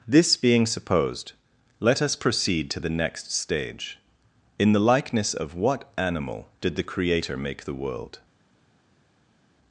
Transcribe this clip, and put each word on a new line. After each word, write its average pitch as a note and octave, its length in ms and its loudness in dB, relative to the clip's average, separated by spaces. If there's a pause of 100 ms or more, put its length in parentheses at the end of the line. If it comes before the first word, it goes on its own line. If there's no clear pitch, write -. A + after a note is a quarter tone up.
This D3 280 6
being A#2+ 300 4
supposed, C#2+ 680 -2 (460)
let A#2+ 220 2
us D3 140 -2
proceed E2+ 560 -2
to - 80 -6
the D#2+ 100 -4
next D#2+ 420 -4
stage: - 680 -6 (560)
In G#2 140 6
the G#2 80 4
likeness A#2 560 2
of D#2 180 -6
what A2+ 420 -2
animal D2+ 540 -4 (100)
did F2 160 -2
the F2 140 -4
Creator E2+ 480 -2
make C#2 280 -8
the D2 100 -8
world? C2 460 -8 (1500)